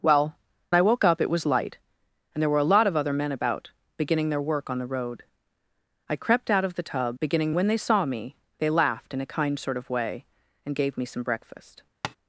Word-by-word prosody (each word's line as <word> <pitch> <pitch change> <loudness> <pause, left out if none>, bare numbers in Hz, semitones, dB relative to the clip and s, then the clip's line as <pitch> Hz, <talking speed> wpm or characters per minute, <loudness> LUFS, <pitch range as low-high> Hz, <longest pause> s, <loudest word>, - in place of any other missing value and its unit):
"Well, 150 0 +5 0.4
I 175 - +7
woke 225 +4 +4
up, 170 -4 +5
it - - +2
was 170 -2 0
light, 145 - 0 0.5
and 155 - -3
there 155 -1 +2
were 150 0 +3
a 165 +7 +3
lot 215 +2 +8
of 200 -5 +1
other 145 -2 +1
men 145 +1 -1
about, 135 - -3 0.3
beginning 155 0 0
their 145 -1 0
work 145 -1 -2
on 130 - -2
the 125 - -3
road. 125 -2 -5 0.8
I - - -1
crept 235 0 +1
out 190 -2 +4
of 180 -2 -4
the 175 - -4
tub, 125 -5 -3
beginning 155 0 0
when 185 +4 +2
they 225 +1 +2
saw 210 -4 +3
me, 130 +1 -6 0.2
they 155 0 +1
laughed 145 -6 +1
in 135 - -2
a 135 - -5
kind 145 -1 -2
sort 130 -2 -3
of 125 - -13
way, 120 +1 -3 0.4
and 145 0 -4
gave 140 -2 -1
me 125 - -2
some 125 - -6
breakfast. 120 -2 -7
150 Hz, 225 wpm, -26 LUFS, 130-165 Hz, 0.8 s, lot